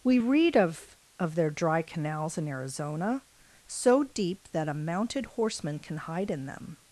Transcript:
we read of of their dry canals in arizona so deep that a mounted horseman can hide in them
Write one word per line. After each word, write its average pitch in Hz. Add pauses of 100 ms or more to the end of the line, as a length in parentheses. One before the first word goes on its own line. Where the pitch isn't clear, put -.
we 254
read 277
of 170 (220)
of 165
their 160
dry 160
canals 156
in 156
arizona 151 (440)
so 262
deep 190
that 156
a 147
mounted 180
horseman 170
can -
hide 175
in 139
them - (140)